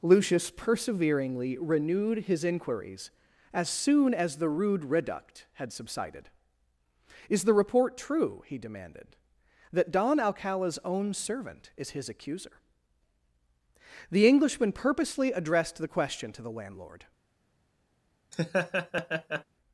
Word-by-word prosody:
Lucius 180 -1 +5
perseveringly 150 - -1
renewed 180 +7 0
his 175 -4 0
inquiries 165 - -4 0.4
as 175 -1 -1
soon 285 -3 +4
as 175 -8 -1
the 165 0 0
rude 195 +5 0
reduct 155 +4 -4
had - - -10
subsided. - - -9 1.0
"Is 200 -2 +1
the 225 - +6
report 245 +5 +3
true," 285 +5 -2
he 140 - -9
demanded, 100 -8 -16 0.5
"that 175 -1 +1
Don 240 +11 +3
Alcala's 190 -5 -1
own 195 +3 -3
servant 210 +6 -7
is 140 - -9
his 140 -4 -8
accuser?" - - -11 1.5
The 200 +5 +7
Englishman 260 -5 +6
purposely 270 - 0
addressed 165 -1 0
the 160 0 -6
question 135 -6 -3
to 115 - -16
the 115 -1 -10
landlord. 100 -5 -15
180 Hz, 110 wpm, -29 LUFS, 150-220 Hz, 1.5 s, The